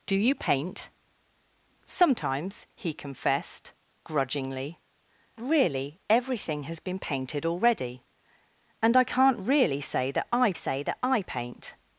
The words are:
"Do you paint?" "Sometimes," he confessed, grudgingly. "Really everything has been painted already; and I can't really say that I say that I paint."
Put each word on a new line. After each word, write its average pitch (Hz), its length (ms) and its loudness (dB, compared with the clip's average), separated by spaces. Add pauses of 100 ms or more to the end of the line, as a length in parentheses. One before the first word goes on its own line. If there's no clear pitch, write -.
"Do 196 100 0
you 226 200 2
paint?" 151 540 -2 (960)
"Sometimes," 180 800 0 (100)
he 160 180 -4
confessed, - 800 -4 (300)
grudgingly. 135 760 -2 (600)
"Really 170 600 0 (100)
everything 226 540 0
has 160 160 -6
been 185 200 -6
painted 139 460 -4
already; 170 580 0 (800)
and 233 160 6
I 254 60 8
can't 262 360 4
really 185 420 2
say 135 300 -2
that 151 220 -2
I 233 200 2
say 139 280 -4
that 151 220 -4
I 247 200 2
paint." - 540 -8 (220)